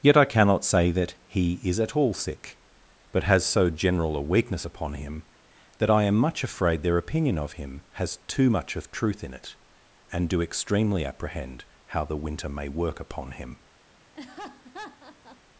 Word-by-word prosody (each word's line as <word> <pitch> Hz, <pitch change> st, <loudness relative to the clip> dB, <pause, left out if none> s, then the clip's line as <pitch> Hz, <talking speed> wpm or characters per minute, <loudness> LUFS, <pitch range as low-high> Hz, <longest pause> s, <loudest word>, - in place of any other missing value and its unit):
Yet 145 Hz, +1 st, +8 dB
I 145 Hz, -, +10 dB
cannot 105 Hz, -6 st, +4 dB
say 90 Hz, -3 st, +5 dB
that 90 Hz, 0 st, -1 dB
he 90 Hz, -3 st, -1 dB
is 90 Hz, +2 st, 0 dB
at 110 Hz, +5 st, -1 dB
all 140 Hz, -7 st, +3 dB
sick, -, -, -7 dB, 0.5 s
but -, -, +1 dB
has -, -, +5 dB
so 90 Hz, -2 st, +4 dB
general 80 Hz, -2 st, 0 dB
a -, -, -3 dB
weakness 70 Hz, -, 0 dB
upon 75 Hz, -2 st, -7 dB
him 75 Hz, +3 st, -10 dB, 0.5 s
that 105 Hz, -, +1 dB
I 105 Hz, -1 st, +6 dB
am 100 Hz, 0 st, +3 dB
much 145 Hz, +9 st, +2 dB
afraid 85 Hz, -, -1 dB
their 85 Hz, 0 st, +3 dB
opinion 150 Hz, -, 0 dB
of 75 Hz, -1 st, -6 dB
him 70 Hz, -4 st, -12 dB
has -, -, -4 dB
too 130 Hz, -2 st, +3 dB
much 110 Hz, -, -2 dB
of -, -, -9 dB
truth 105 Hz, -2 st, -3 dB
in 65 Hz, -, -10 dB
it, 65 Hz, -, -14 dB, 0.6 s
and 85 Hz, -1 st, -2 dB
do 90 Hz, -1 st, +1 dB
extremely 100 Hz, +1 st, 0 dB
apprehend 65 Hz, -2 st, -9 dB, 0.2 s
how -, -, -3 dB
the 75 Hz, -, -5 dB
winter 75 Hz, +1 st, -7 dB
may 70 Hz, 0 st, -7 dB
work 80 Hz, +2 st, -4 dB
upon -, -, -11 dB
him. 60 Hz, -, -13 dB
85 Hz, 175 wpm, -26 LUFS, 75-105 Hz, 0.6 s, I